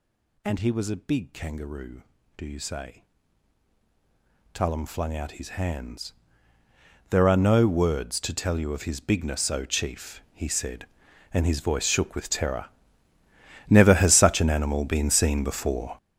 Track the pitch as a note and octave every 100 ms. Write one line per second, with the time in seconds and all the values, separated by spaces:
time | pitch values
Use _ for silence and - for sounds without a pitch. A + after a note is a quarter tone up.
0 | _ _ _ _ G#2 G2+ A#2 A2+ G2+ G2+
1 | - D3 D2 - D#2+ D2+ D2 D2 B1+ B1
2 | _ _ _ - D2+ C#2+ - D2 C2 -
3 | _ _ _ _ _ _ _ _ _ _
4 | _ _ _ _ _ - F2 D#2+ D2+ -
5 | D#2+ D#2 D2 - C#2 - F2+ D2 B1 -
6 | - _ _ _ _ _ _ _ _ _
7 | _ F#2+ F#2+ F#2+ G2 A2+ A2+ E2+ F2 C#2+
8 | A#1+ - - E2 F#2+ E2+ D2+ D2 - C#2+
9 | - G2+ D#2 C2+ - C#2 C#2 - D#2+ -
10 | - - _ _ D#2+ - C2 B1 - _
11 | _ _ _ F#2 E2 D2 E2 C#2+ - -
12 | - - - - D2 B1 - _ _ _
13 | _ _ _ _ - - - G#2 G2+ F2+
14 | F#2 - F2+ - D#2+ D2+ D2 D2 C#2+ D#2
15 | D2 - D#2+ D2 C#2 - - B1 A#1+ -
16 | _